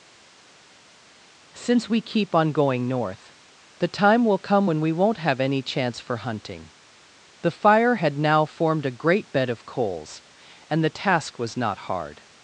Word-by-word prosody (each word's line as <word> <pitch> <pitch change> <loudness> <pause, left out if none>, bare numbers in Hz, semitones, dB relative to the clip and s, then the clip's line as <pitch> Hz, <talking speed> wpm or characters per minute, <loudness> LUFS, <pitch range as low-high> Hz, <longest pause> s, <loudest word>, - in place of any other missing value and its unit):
Since 240 -4 0
we 230 -1 +1
keep 210 -5 -2
on 160 -2 +3
going 135 -4 +1
north 120 -7 -6 0.5
the 175 - +1
time 205 +7 +4
will 205 -4 +3
come 200 -1 +2
when 160 -4 0
we 160 +1 +1
won't 195 +6 +1
have 140 -5 0
any 135 0 -1
chance 125 -4 -4
for 125 - -6
hunting." 100 -9 -10 0.7
The 170 - +2
fire 220 +6 +5
had 150 -10 -1
now 155 +1 +4
formed 155 -1 -1
a 125 -3 -7
great 175 +6 +1
bed 130 -3 0
of 115 - -10
coals - - -6 0.4
and 155 +1 0
the 155 - +2
task 170 +1 -1
was 115 -1 -7
not 120 -4 -2
hard. - - -8
155 Hz, 165 wpm, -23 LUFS, 130-195 Hz, 0.7 s, fire